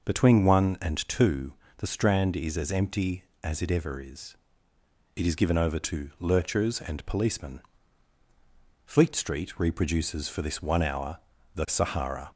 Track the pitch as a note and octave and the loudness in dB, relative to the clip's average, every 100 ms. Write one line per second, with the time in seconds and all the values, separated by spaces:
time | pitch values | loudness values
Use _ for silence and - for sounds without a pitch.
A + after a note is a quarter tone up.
0 | - - B2+ A2+ F#2+ F#2+ F#2+ F#2 E2 D2+ | -2 4 6 8 8 6 4 0 -4 -4
1 | - - A2+ C#2+ C2+ - _ - G2 - | -6 2 2 2 -6 -12 _ -10 -8 0
2 | G#2+ G2 F#2+ F2 D#2 E2 D2 F#2+ G2 G#2 | 2 4 2 0 -4 -4 -2 -2 0 -2
3 | F#2 F2+ _ _ D#2+ D#2 E2+ F2 D2 C2+ | -4 -4 _ _ -6 -4 -2 -2 -2 -8
4 | C2+ C2 - - _ _ _ _ _ _ | -12 -16 -18 -20 _ _ _ _ _ _
5 | _ - E2+ E2 F2 E2+ E2 D2+ - D#2+ | _ -2 -2 2 2 2 2 -2 -4 -6
6 | C#2+ _ E2+ F2+ - G#2 A2+ A2+ - D2+ | -8 _ 2 2 2 -2 -2 -4 -8 -8
7 | - G2+ A2 - C#2+ C2 _ _ _ _ | -4 -2 -2 -4 -12 -14 _ _ _ _
8 | _ _ _ _ _ - _ _ _ - | _ _ _ _ _ -20 _ _ _ 4
9 | E3 - - D2 F2+ - E2+ - D#2 E2 | 4 2 -4 -4 -6 0 0 2 0 0
10 | D#2 D#2 D2 - D2+ - D#2 E2+ D#2 C#2 | -2 -6 -6 -6 -6 -6 -2 0 0 -2
11 | C#2 E2 _ _ _ - D#2 - F2+ D#2+ | -8 -10 _ _ _ -8 -4 -2 -2 -2
12 | C2+ C2+ C#2 | -6 -8 -10